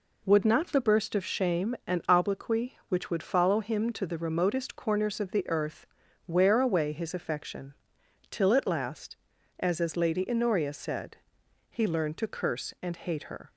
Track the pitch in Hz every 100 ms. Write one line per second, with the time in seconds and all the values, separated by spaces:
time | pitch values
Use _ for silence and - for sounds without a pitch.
0 | _ _ - 202 214 233 349 277 226 214
1 | - 202 - - 180 170 202 247 - 180
2 | - 180 180 196 - 226 247 _ _ 180
3 | - 165 - 185 180 208 214 208 226 -
4 | 170 165 165 165 185 262 - - - 208
5 | 214 - 196 214 - 165 151 - - _
6 | _ _ - 170 190 226 262 185 151 151
7 | 165 - - 151 - 135 135 - _ _
8 | _ _ _ - 190 247 220 160 127 147
9 | - - _ _ _ - 180 165 170 175
10 | 170 165 - 233 240 202 143 147 - 123
11 | - - _ _ _ _ _ - 214 160
12 | 151 160 220 - 160 120 - - 175 170
13 | - 156 - - -